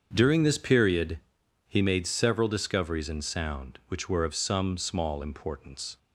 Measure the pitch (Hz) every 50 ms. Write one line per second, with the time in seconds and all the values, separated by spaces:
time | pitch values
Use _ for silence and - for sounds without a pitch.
0 | _ _ - 98 117 135 156 165 156 151 143 - - - 131 123 113 98 87 85
1 | 82 80 87 80 _ _ _ _ _ _ _ _ _ _ - 101 98 98 92 92
2 | 90 - - - - 117 110 107 117 107 107 101 - - - 98 87 82 82 80
3 | 76 76 78 76 73 - - 87 80 78 73 69 65 65 - - _ _ 92 90
4 | - - 92 85 82 80 - - - - 101 95 95 95 92 87 - - - 90
5 | 82 78 76 71 71 76 73 - - 82 76 - - - 67 - - - - _
6 | _ _